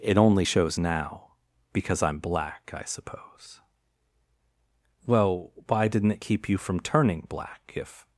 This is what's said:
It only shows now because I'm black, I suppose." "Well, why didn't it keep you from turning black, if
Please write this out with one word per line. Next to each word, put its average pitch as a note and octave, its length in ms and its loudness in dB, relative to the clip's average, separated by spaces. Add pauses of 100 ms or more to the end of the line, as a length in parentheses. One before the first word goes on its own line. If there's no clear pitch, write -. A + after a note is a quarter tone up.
It G#2 160 2
only G#2 280 6
shows E2+ 360 0
now D#2+ 520 -4 (440)
because F#2 300 -2
I'm D2+ 160 -2
black, D#2+ 560 -6
I - 80 -12
suppose." - 800 -16 (1500)
"Well, G2 460 2 (160)
why G#2+ 200 2
didn't G#2 220 2
it - 120 -8
keep - 280 -2
you G2 100 0
from F2+ 220 -4
turning A2 480 0
black, - 480 -12
if - 280 -12 (140)